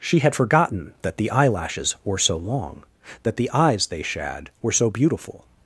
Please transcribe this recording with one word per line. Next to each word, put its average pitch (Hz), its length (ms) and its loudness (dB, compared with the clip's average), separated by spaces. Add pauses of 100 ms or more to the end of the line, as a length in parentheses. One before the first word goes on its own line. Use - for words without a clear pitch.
She - 160 2
had 143 160 4
forgotten 123 680 2
that - 140 -4
the 107 120 -2
eyelashes 107 720 0
were 98 140 -4
so - 180 0
long, 87 480 -6 (380)
that 113 160 -2
the 120 160 -2
eyes 135 340 2
they 82 140 -6
shad 71 480 -8 (100)
were 113 120 0
so 117 180 4
beautiful. 113 560 -2 (200)